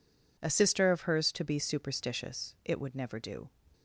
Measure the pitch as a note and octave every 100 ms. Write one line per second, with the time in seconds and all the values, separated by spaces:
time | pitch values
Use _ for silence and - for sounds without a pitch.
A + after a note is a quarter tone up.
0 | _ _ _ _ D#3 - G3+ - F#3+ F3
1 | - D#3 D#3 - D3+ D3 - C#3+ - -
2 | B2 A#2+ - B2 - _ - E3+ C3+ C3
3 | B2 A2+ - B1+ - _ _ _